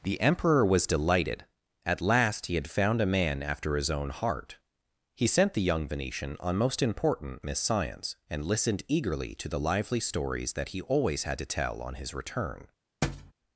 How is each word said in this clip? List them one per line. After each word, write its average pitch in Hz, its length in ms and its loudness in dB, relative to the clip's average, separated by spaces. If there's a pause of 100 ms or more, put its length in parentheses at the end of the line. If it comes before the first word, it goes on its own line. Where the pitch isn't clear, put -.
The 95 160 -2
emperor 147 460 4
was 92 220 4
delighted. 82 600 0 (400)
At 87 160 0
last 110 440 2
he 87 100 -2
had 73 140 -2
found 110 320 2
a 101 40 4
man 87 360 2
after 73 340 -2
his 71 140 0
own 71 200 -2
heart. - 480 -4 (560)
He 120 140 0
sent 196 260 4
the 107 80 0
young 80 260 2
Venetian 69 520 -6
on 90 160 0
most 120 260 2
important 101 640 -2
miss 71 140 -4
science, 80 580 -2 (140)
and 76 140 -4
listened 101 440 0
eagerly 78 480 0
to - 120 -10
the 76 100 -2
lively 95 420 0
stories 65 520 -2
that 69 160 -4
he 95 140 -6
always 123 420 0
had 67 160 -2
to 67 80 -6
tell 58 360 -4
on 64 140 -8
his 65 180 -8
return. 67 540 -6 (880)